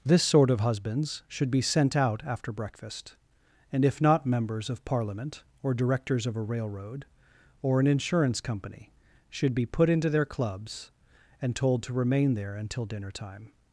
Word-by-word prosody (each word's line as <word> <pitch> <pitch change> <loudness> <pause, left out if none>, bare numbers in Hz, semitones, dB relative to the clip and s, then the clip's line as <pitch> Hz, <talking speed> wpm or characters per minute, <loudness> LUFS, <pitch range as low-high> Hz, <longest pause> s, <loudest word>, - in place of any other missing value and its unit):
This 165 +5 +6
sort 145 -5 +7
of 125 -5 +2
husbands 115 +6 -2
should 140 -4 -3
be 135 - +3
sent 140 +3 +3
out 125 -6 +1
after 120 -1 -6
breakfast, 105 -2 -10 0.6
and 135 0 +2
if 140 +2 +1
not 155 0 +5
Members 110 -3 -2
of 125 - -6
Parliament, 120 +2 -5 0.2
or 135 -2 -1
Directors 125 0 0
of 120 -3 -4
a - - -3
Railroad, 110 +3 -7 0.6
or 130 -1 +3
an 135 - +4
Insurance 140 -3 +2
Company, 110 -6 -9 0.4
should 140 -3 -1
be 125 0 0
put 165 +8 +3
into 165 -1 +3
their 150 -1 +2
clubs, 110 -6 -7 0.5
and 125 -3 -2
told 125 -3 +1
to 125 - -8
remain 130 +2 +2
there 100 -1 -7
until 110 +3 -6
dinner 100 -2 -9
time. 100 +2 -13
125 Hz, 170 wpm, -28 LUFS, 110-140 Hz, 0.6 s, sort